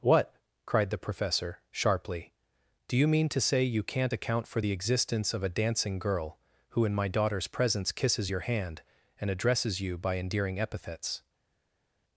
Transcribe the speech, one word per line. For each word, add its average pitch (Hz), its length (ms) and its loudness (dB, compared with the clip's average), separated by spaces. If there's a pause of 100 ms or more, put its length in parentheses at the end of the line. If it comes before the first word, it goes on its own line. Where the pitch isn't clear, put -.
"What!" 135 340 4 (300)
cried 104 240 2
the 95 80 -2
Professor, 92 640 -4 (100)
sharply, 92 640 0 (540)
"do - 80 -2
you 139 120 4
mean 156 220 2
to 131 120 0
say 131 220 2
you 117 180 2
can't 131 320 -2
account 117 360 -2
for - 140 -2
the 101 140 0
existence 110 640 0
of 95 80 -2
a 95 60 0
dancing 107 500 0
girl 90 400 -2 (320)
who 117 140 2
in 104 100 2
my 101 140 0
daughter's 107 380 0
presence 110 460 0
kisses 98 400 -2
your 92 120 -2
hand 95 400 -4 (380)
and 101 100 0
addresses 98 500 0
you 92 180 -2
by 92 200 -2
endearing 95 420 0
epithets?" - 640 -6 (920)